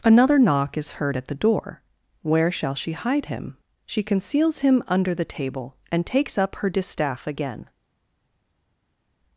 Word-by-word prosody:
Another 250 +5 +8
knock 145 - +3
is 150 -1 -3
heard 140 -2 -2
at 130 0 -5
the 145 - -5
door. 220 +10 0 0.4
Where 160 +1 +3
shall 135 -6 -3
she 160 +4 -4
hide 255 - -2
him? - - -8 0.3
She 215 - -2
conceals 285 - +1
him 265 -2 +4
under 185 0 +1
the 170 -1 -3
table, 130 -3 -7 0.2
and 170 0 0
takes 270 -1 0
up 195 0 0
her 195 - -2
distaff 155 -9 -2
again. 140 -5 -6
175 Hz, 155 wpm, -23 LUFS, 145-225 Hz, 0.4 s, Another